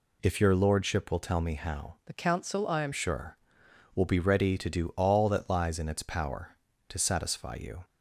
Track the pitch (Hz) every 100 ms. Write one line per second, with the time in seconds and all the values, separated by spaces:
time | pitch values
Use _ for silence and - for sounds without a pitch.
0 | _ _ 98 - 101 92 101 101 95 101
1 | - 87 - 87 82 78 85 73 - -
2 | - - 180 175 - 196 208 160 147 143
3 | - 67 82 - _ _ _ - _ -
4 | 92 92 87 98 98 92 - 82 82 -
5 | 95 104 107 101 - 90 85 82 78 78
6 | - 87 73 - - _ _ _ _ 98
7 | - 87 - - - - - 98 - _